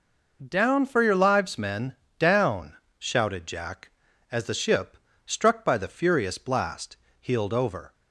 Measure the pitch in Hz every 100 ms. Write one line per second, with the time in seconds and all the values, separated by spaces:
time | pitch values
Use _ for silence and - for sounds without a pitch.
0 | _ _ _ _ 131 180 240 277 262 233
1 | 226 190 196 202 190 - 101 101 131 -
2 | _ _ 160 208 175 98 80 - _ _
3 | - 123 107 95 80 85 85 92 - _
4 | _ _ _ 117 110 110 - 147 95 _
5 | _ _ - - 220 226 - 120 92 -
6 | 170 165 95 - - 127 85 - - -
7 | _ _ - 120 104 117 127 95 73 _
8 | _